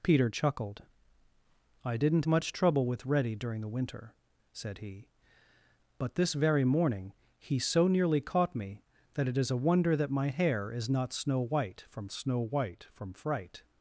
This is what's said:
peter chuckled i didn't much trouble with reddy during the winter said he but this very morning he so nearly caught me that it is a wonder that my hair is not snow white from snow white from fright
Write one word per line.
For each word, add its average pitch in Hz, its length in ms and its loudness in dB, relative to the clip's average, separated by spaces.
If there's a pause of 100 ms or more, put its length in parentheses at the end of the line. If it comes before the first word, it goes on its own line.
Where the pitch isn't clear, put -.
peter 131 260 4
chuckled 107 540 -4 (1000)
i 120 140 -4
didn't 151 280 2
much 160 280 2
trouble 147 320 2
with 123 200 -4
reddy 131 300 0
during 110 260 -6
the 110 60 -6
winter 113 460 -6 (380)
said - 280 -10
he 101 280 -12 (920)
but 127 180 -6
this 175 180 0
very 147 320 4
morning 127 480 2 (240)
he - 220 -2
so 170 280 4
nearly 180 340 2
caught 180 340 0
me 101 280 -8 (320)
that 135 120 0
it 127 100 -2
is 135 140 0
a 127 60 0
wonder 165 380 2
that 143 160 -2
my 139 180 0
hair 131 420 0
is 117 180 -6
not 131 240 -2
snow 135 260 -2
white 123 500 -4
from 101 220 -12
snow 123 280 -2
white 117 540 -4
from 95 220 -12
fright 120 500 -8 (180)